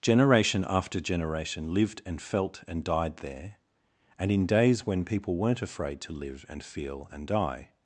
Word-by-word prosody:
Generation 115 -5 +6
after 95 -2 -1
generation 80 -2 -3
lived 105 +2 +1
and 85 -4 -7
felt 95 0 -3
and 80 -1 -5
died 80 -2 -1
there, 70 +10 -12 0.6
and 95 +3 -1
in 100 -2 +3
days 115 +3 +5
when 95 -4 -1
people 100 -1 -2
weren't 120 +7 +1
afraid 70 -1 -6
to - - -10
live 70 -3 -10
and - - -12
feel 70 -1 -9
and 75 +1 -12
die. 100 - -2
90 Hz, 170 wpm, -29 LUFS, 80-105 Hz, 0.6 s, Generation